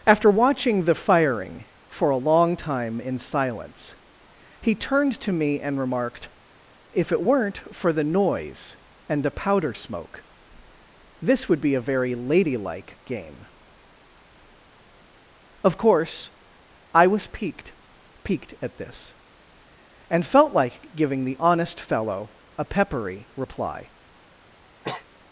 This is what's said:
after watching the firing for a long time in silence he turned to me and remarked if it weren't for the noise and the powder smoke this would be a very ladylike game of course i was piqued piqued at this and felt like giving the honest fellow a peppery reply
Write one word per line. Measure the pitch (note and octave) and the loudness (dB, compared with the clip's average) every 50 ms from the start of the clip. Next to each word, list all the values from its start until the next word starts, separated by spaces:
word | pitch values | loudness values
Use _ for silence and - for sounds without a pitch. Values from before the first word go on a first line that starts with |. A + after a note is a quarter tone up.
| - | 6
after | A3 G#3+ G#3 - G#3+ | 6 4 6 6 4
watching | G3 G#3 A#3+ C4+ C#4+ - - B3+ G#3+ F#3+ E3 | 6 6 4 2 2 2 0 2 2 2 2
the | E3 D#3 | 2 0
firing | - - - F#3+ E3+ D#3+ C#3+ A#2+ G#2 F#2 F#2 E2 - - - - - - - | 0 2 2 4 4 4 2 0 -2 -6 -10 -12 -16 -18 -20 -20 -20 -20 -20
for | - - F3 D3 | -4 0 0 2
a | C3+ | 2
long | B2+ B2+ D3+ D#3 E3 E3+ E3+ E3+ | 0 2 4 4 4 4 2 0
time | - - D#3+ C#3+ B2 A#2+ A2+ A2+ A#2+ | -4 -4 -4 -4 -2 -4 -4 -6 -6
in | - C3 C3 B2 | -6 -6 -6 -6
silence | - - - C#3+ C3+ B2+ A2+ F#2 D#2+ D#2 - - - - - - - - - - - - - - - - - - | -8 -4 -2 -2 -2 -2 -4 -6 -10 -14 -16 -16 -18 -18 -18 -20 -20 -20 -20 -20 -20 -20 -20 -20 -20 -20 -20 -4
he | - A3+ | -2 -2
turned | G#3+ A3 - - C4+ C#4 C#4+ C#4 A3+ - | -2 -2 -2 0 0 2 2 2 -2 -2
to | - G#3 | -4 -2
me | F#3 D#3+ D#3 D3 C#3+ C#3+ | 0 0 0 0 0 -2
and | - C#3+ C#3 | -2 -4 -4
remarked | C3+ C3 B2+ B2+ B2 B2 A#2+ - - - - - - - _ - - - - - - _ - | -2 -2 -2 -2 -2 -4 -4 -8 -12 -20 -20 -20 -20 -20 _ -20 -20 -20 -20 -20 -20 _ -6
if | - - E3 - | -2 -2 0 0
it | F3+ - | 0 0
weren't | E3 G#3+ C#4 C#4 A3 G3+ G3 - - - - | 2 2 2 2 2 -2 -6 -10 -16 -16 -14
for | - - F3 D#3 | -2 -2 0 0
the | D#3 D3 | 2 0
noise | D3+ E3 G3 G3+ F3 B2 F2+ D#2 D2 C2 - - - - - - - - - - - | 0 0 2 2 2 0 -2 -6 -8 -10 -12 -12 -12 -14 -18 -20 -20 -20 -20 -6 -4
and | D#3 D3 C3+ | -2 0 0
the | C#3+ | -2
powder | - - - G3 G3+ G3 D#3+ C3 | -4 -2 -2 0 2 2 0 -2
smoke | G#2+ - - - G#2+ E2+ D#2 - - - - - - - - - - - - - - - - - - - - - - - | -6 -6 -10 -10 -10 -10 -10 -12 -18 -20 -20 -20 -20 -20 -20 -20 -20 -20 -20 -20 -20 -20 -20 -20 -20 -20 -20 -20 -16 -4
this | D#3 F#3 C4+ - - - | 0 2 2 2 2 0
would | F3 C#3+ | 0 2
be | C#3 D3 C3+ | 2 0 0
a | B2+ A2+ C#3 | 0 0 0
very | C3+ C3 B2+ B2+ B2 | 0 0 0 -2 -2
ladylike | A#2+ B2 B2+ D3+ F#3 G3 D#3 B2+ A2+ G2 F2+ E2 F#2 G#2 - - - - | -6 -2 2 2 2 2 2 -2 -4 -4 -6 -8 -10 -12 -16 -20 -20 -10
game | - B2+ G#2+ E2+ D#2 C#2+ - - - - - - - - - - - - _ - _ - - _ _ - - - - - - - - - - - - - - - _ - - _ _ - _ _ - - - - | -10 -8 -8 -8 -14 -18 -20 -20 -20 -20 -20 -20 -20 -20 -20 -20 -20 -20 _ -20 _ -20 -20 _ _ -20 -20 -20 -20 -20 -20 -20 -20 -20 -20 -20 -20 -20 -20 -20 _ -20 -20 _ _ -20 _ _ -20 -14 0 0
of | F#3+ E3 - | 0 0 4
course | A3 A3+ G3 D#3 E3 - - - - - - _ - - - - _ _ - _ - _ - | 4 4 4 4 2 -2 -6 -10 -10 -12 -16 _ -20 -20 -20 -20 _ _ -20 _ -20 _ 6
i | E3 F3 | 6 6
was | F#3 G#3 G#3 - - | 6 4 0 -2 -8
piqued | - - G#3+ E3 - - - - - _ _ _ - - _ - - - | -10 -8 -6 -8 -8 -10 -20 -20 -20 _ _ _ -20 -20 _ -20 -20 -14
piqued | _ - F#3+ - - - - - | _ -4 -4 -4 -4 -14 -12 -10
at | - - - | -10 -10 -8
this | - - D2+ - - - - - _ _ - - _ - _ - - - - - - - _ - - - - | -10 -14 -14 -14 -18 -18 -18 -20 _ _ -20 -20 _ -20 _ -20 -20 -20 -20 -20 -20 -20 _ -20 -20 -6 -2
and | F3+ E3+ - | 0 0 0
felt | - - C#4 D#4 C#4+ | 6 6 6 6 6
like | - E3 C3 A#2+ - - - - - | 4 2 0 0 -2 -12 -20 -16 -2
giving | D#3 D#3 C3+ C#3 C3+ C3 | -2 0 0 0 -2 -2
the | B2+ C3+ - | -4 -4 2
honest | E3 E3+ F3 E3+ E3+ - - - | 2 2 4 2 0 -4 -6 -12
fellow | - - D3+ A#2 A2 A2 F#2+ F#2+ G#2+ A2+ - - - - - - | -4 -2 -2 -2 -2 -2 -4 -6 -8 -12 -16 -20 -20 -16 -8 -8
a | D3+ | -8
peppery | - - G3 G3+ - E3 B2+ G#2+ F#2 F#2 G2+ G#2+ - - | -4 0 0 0 0 -2 -6 -4 -6 -8 -10 -14 -14 -8
reply | - C3 - - - A2 E2 D2 - - - - - - - - - - _ - _ - - - _ - - - _ - - - - - _ _ - _ _ | -8 -8 -8 -6 -6 -6 -4 -6 -8 -14 -16 -20 -20 -20 -20 -20 -20 -20 _ -20 _ -20 -20 -20 _ -20 -20 -20 _ -12 -10 -10 -10 -14 _ _ -20 _ _